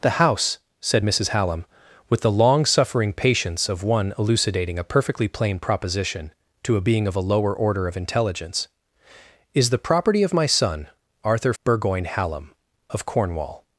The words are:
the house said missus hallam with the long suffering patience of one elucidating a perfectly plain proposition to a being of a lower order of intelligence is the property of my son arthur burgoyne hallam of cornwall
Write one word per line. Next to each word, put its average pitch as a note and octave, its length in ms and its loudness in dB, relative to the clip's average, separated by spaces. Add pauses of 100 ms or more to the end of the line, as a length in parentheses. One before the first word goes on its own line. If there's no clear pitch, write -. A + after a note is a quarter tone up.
the C3 200 2
house D3 360 2 (240)
said G#2+ 240 0
missus G#2 260 0
hallam F2 360 -2 (420)
with - 140 0
the A2 100 4
long B2+ 340 4
suffering A2+ 480 2
patience - 560 0
of F#2 140 -4
one G#2 340 0
elucidating F#2+ 640 0
a E2+ 40 -6
perfectly - 440 0
plain G2 320 -2
proposition F#2 760 -4 (300)
to A2+ 140 0
a F#2+ 40 0
being A2 240 0
of F#2+ 100 -2
a F#2+ 120 -2
lower G#2 260 2
order G2+ 340 -2
of F2+ 100 -6
intelligence F2+ 680 -4 (880)
is A#2+ 160 2
the B2 80 2
property G3+ 460 2
of F#3 100 0
my E3 120 2
son D#2+ 420 0 (360)
arthur A2+ 300 2 (100)
burgoyne G2+ 420 0
hallam D#2 460 -4 (380)
of - 160 -6
cornwall E2+ 580 -4 (160)